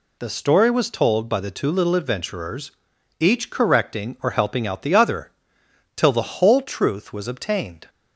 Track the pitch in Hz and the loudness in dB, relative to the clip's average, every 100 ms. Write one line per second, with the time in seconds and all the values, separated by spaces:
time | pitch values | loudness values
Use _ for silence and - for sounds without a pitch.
0 | _ _ 117 - - 165 233 240 - - | _ _ -10 -4 2 4 4 2 -4 0
1 | 135 110 113 107 98 - 139 185 175 180 | 2 2 -2 -4 -4 -4 -2 0 0 0
2 | 139 98 - 90 85 113 139 _ _ _ | -2 -4 -4 -8 -8 -8 -12 _ _ _
3 | _ _ 165 240 - - 214 127 - 107 | _ _ 0 0 -4 -2 2 2 2 -6
4 | 107 131 127 113 104 127 107 95 143 190 | -6 -4 -2 0 0 -2 -4 -4 2 2
5 | 220 92 - _ _ _ _ _ _ - | 4 -2 -8 _ _ _ _ _ _ 0
6 | 151 120 - - 185 262 269 - 160 101 | 2 2 -4 2 4 4 0 -2 -2 -2
7 | - 104 98 135 - 208 101 82 - _ | -8 -8 -8 -8 -4 -4 -6 -14 -20 _
8 | _ | _